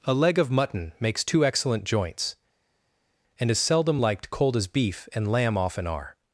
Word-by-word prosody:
A 130 Hz, -, +2 dB
leg 170 Hz, +6 st, +4 dB
of 165 Hz, -7 st, +3 dB
mutton 105 Hz, -11 st, -1 dB
makes 110 Hz, -1 st, 0 dB
two 160 Hz, -3 st, +3 dB
excellent 125 Hz, -5 st, +1 dB
joints, 100 Hz, -4 st, -2 dB, 1.0 s
and 120 Hz, -1 st, +1 dB
is 115 Hz, -, +2 dB
seldom 160 Hz, -4 st, +3 dB
liked 105 Hz, -5 st, -1 dB
cold 135 Hz, -4 st, +1 dB
as 100 Hz, -4 st, 0 dB
beef 105 Hz, -2 st, -2 dB
and 105 Hz, -2 st, -2 dB
lamb 115 Hz, -3 st, +2 dB
often 90 Hz, -1 st, -3 dB
are. 80 Hz, -3 st, -7 dB
115 Hz, 180 wpm, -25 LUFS, 100-135 Hz, 1.0 s, leg